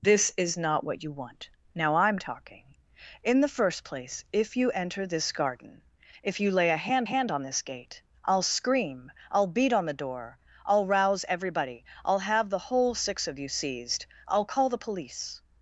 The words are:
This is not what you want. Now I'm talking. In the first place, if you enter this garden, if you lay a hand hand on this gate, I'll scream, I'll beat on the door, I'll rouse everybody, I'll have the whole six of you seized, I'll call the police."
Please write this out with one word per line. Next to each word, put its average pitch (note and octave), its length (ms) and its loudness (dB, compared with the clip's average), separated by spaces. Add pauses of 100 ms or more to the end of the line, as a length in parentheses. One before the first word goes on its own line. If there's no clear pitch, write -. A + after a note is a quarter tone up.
This G3+ 320 4
is E3+ 220 -2
not D#3 260 2
what - 200 -6
you D3+ 80 -6
want. C#3 360 -12 (280)
Now D#3 200 2
I'm G3+ 220 4
talking. - 560 -12 (500)
In B3+ 180 4
the C#4+ 140 2
first G3 280 2
place, B2+ 500 -10
if G#3+ 240 0
you B3+ 140 2
enter F#3+ 340 -4
this E3 260 -2
garden, B2 520 -4 (400)
if G3 160 -4
you G3+ 100 2
lay F3+ 200 4
a D#3+ 140 0
hand A#3+ 240 0
hand B3+ 240 -2
on C#3+ 140 -2
this C3+ 180 -6
gate, B2+ 400 -14 (220)
I'll F#3+ 180 2
scream, E3 720 -2 (220)
I'll G3+ 140 4
beat A#3+ 260 2
on G3 120 2
the D3 160 -4
door, B2 380 -8 (260)
I'll G3+ 220 4
rouse G3 400 2
everybody, E3 560 -4 (220)
I'll F#3+ 180 2
have G#3+ 260 2
the F#3+ 160 -2
whole B3 300 2
six - 320 -4
of C#3+ 100 -8
you C#3 120 -8
seized, B2 560 -4 (200)
I'll G#3 200 2
call C4 240 2
the A#3+ 160 -4
police." - 560 -8 (220)